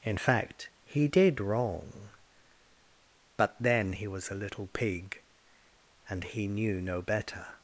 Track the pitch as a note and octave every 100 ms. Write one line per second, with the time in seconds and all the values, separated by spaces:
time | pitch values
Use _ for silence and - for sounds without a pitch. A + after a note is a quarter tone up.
0 | A2+ G2 - A#2 - - - _ - C#3+
1 | D3 F3+ F#3+ C3 G2+ A2+ A#2+ E2 - -
2 | G2+ - - _ _ _ _ _ _ _
3 | _ _ _ - G#2 - A#2+ A#2+ G2 F#2
4 | G#2 F#2+ - G2 G2+ - G2 - A2+ F2
5 | G2 - _ _ _ _ _ _ _ _
6 | - F#2+ F#2+ A2+ G2+ G2+ A2 F#2+ F#2 F2+
7 | F#2 G#2+ - - - -